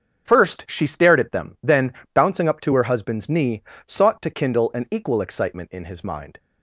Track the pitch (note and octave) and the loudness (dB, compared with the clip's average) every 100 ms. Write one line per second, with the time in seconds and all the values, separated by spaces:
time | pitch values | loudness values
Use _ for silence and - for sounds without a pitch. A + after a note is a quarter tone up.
0 | _ _ - B3 G3+ - - - D3+ - | _ _ 2 4 4 -2 -10 -4 -4 4
1 | E3+ D#3 A2+ F#2 E2 F2+ B2 C#3+ C3 - | 4 4 2 -6 -8 _ 0 2 0 -8
2 | - - E3 F#3 E3 D3+ - C3+ A#2 B2 | -2 2 2 0 -2 -2 0 0 0 -2
3 | G#2 A2 G#2+ E3 C3 G#2+ _ - - - | -2 -8 -2 -2 0 -4 _ -20 -14 2
4 | G3+ - D#3+ - C#3 A#2 A#2 A#2+ A#2+ A3 | 2 2 -10 -4 0 0 0 -2 -6 -6
5 | F3+ A2+ F#2+ - F#2+ F2 E2+ F#2 E2+ F2+ | -2 -2 -2 -4 -4 -6 -12 -12 -12 -12
6 | G2 D2+ D2 - _ _ | -10 -10 -12 -20 _ _